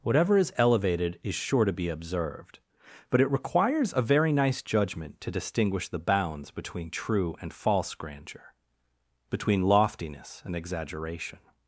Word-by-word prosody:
Whatever 175 +8 +4
is 190 -4 +2
elevated 95 -8 +2
is - - -3
sure 130 -5 +2
to 100 -2 +1
be 85 0 -4
observed; 85 -1 -6 0.5
but 125 - +6
it 135 - +4
requires 195 - +1
a 130 - +2
very 150 +5 +4
nice 135 -2 +2
judgment 90 -8 -2
to - - -6
distinguish 95 -4 -1
the 90 - -5
bounds 80 -5 -1
between 85 -2 -9
true 95 -3 -2
and - - -10
false - - 0
grandeur; 75 -1 -13 0.8
between 100 -3 +1
loftiness 95 -7 +1
and 90 - -6
exaggeration. 80 -1 -7
95 Hz, 145 wpm, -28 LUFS, 85-130 Hz, 0.8 s, but